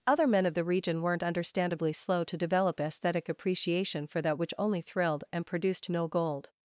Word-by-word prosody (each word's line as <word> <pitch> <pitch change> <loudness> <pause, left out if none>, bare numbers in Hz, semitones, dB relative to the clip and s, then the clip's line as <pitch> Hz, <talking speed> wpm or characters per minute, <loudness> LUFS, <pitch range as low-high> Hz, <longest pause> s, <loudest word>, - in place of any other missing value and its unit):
Other 295 +5 +6
men 195 -8 +4
of 170 - -2
the 170 - +1
region 175 -1 0
weren't 175 0 +1
understandably 175 -2 0
slow 175 +2 0
to 170 +1 -5
develop 180 0 +2
aesthetic 165 +3 -1
appreciation 175 -2 0
for 165 +2 -3
that 155 -1 0
which 170 -1 -2
only 205 -3 0
thrilled 165 -3 -1
and 170 0 -3
produced 180 +2 -1
no 170 -1 0
gold. 155 -4 -2
175 Hz, 190 wpm, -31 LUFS, 165-185 Hz, -, Other